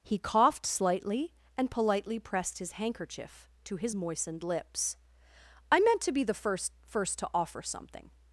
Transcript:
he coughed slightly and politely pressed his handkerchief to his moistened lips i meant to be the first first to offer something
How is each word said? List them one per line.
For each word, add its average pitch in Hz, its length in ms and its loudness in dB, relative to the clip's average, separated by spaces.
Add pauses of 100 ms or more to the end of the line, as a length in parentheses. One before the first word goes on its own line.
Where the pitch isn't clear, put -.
he 214 140 -2
coughed 233 480 4
slightly 202 680 0 (240)
and 262 140 0
politely 214 480 0
pressed - 400 -4
his 180 140 -8
handkerchief - 760 -8 (160)
to 202 100 -4
his 208 200 -4
moistened 165 500 -4
lips - 540 -4 (760)
i 330 100 8
meant 440 220 6
to 349 80 0
be 269 120 0
the 208 100 0
first - 380 -2 (140)
first - 340 -2
to - 140 -4
offer 165 280 -2
something - 500 -12 (220)